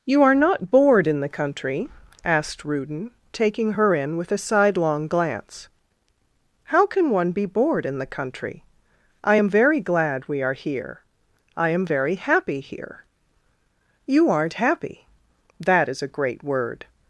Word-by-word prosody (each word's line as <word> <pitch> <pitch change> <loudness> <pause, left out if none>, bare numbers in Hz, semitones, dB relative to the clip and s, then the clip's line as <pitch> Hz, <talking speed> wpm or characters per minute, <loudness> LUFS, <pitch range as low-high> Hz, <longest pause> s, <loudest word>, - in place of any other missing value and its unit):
'You 280 +1 +5
are 270 0 +7
not 290 - +2
bored 260 - +6
in 155 -2 +1
the 140 0 -4
country?' 145 - -5 0.4
asked 155 -2 -1
Rudin, 150 - -6 0.2
taking 220 0 -1
her 210 -2 +3
in 150 +1 -3
with 175 +3 -7
a 205 - +1
sidelong 190 -8 +1
glance. 175 +1 -4 1.0
'How 365 +5 +4
can 385 -8 0
one 180 -4 +1
be 205 +2 -2
bored 240 - 0
in 135 - -5
the 135 - -5
country? 130 -2 -9 0.6
I 210 +1 +4
am 210 -1 +4
very 255 +10 +4
glad 160 - -1
we 145 -2 -4
are 130 +1 0
here. 135 - -8 0.5
I 165 0 0
am 175 +3 0
very 150 0 -1
happy 285 - 0
here.' 375 - -14 1.0
'You 305 +4 +4
aren't 160 - 0
happy 300 - -2 0.5
that 180 -7 +3
is 130 +3 -7
a 140 - -5
great 140 -1 -5
word. 130 -4 -4
175 Hz, 155 wpm, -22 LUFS, 150-230 Hz, 1.0 s, are